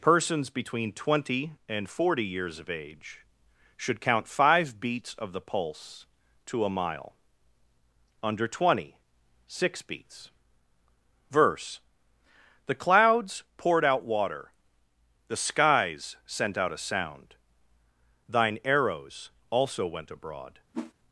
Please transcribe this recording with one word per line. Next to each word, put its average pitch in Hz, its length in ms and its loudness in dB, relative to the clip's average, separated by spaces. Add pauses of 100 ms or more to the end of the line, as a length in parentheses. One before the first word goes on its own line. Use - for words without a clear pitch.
Persons 156 480 2
between 113 440 -6
twenty 147 600 -2 (160)
and 104 180 -4
forty 170 380 0
years 90 320 -6
of 82 140 -10
age 78 480 -10 (580)
should - 240 -4
count 113 260 2
five 147 520 4
beats 120 400 -6
of 101 120 -6
the 92 100 -6
pulse - 680 -6 (400)
to 113 180 0
a 98 60 0
mile; 85 420 -4 (1080)
under 110 240 0
twenty, 117 500 0 (480)
six - 380 -4
beats. - 480 -16 (960)
Verse: 127 520 2 (840)
"The 139 80 -2
clouds 214 680 4 (140)
poured 165 280 2
out 131 180 4
water; 98 500 -2 (760)
the 113 100 -4
skies 117 760 2 (100)
sent 104 320 -2
out 90 160 0
a 78 60 -10
sound; 82 560 -6 (920)
thine 110 380 2
arrows 104 640 -2 (220)
also 120 340 0
went 82 240 -6
abroad." 69 520 -14 (500)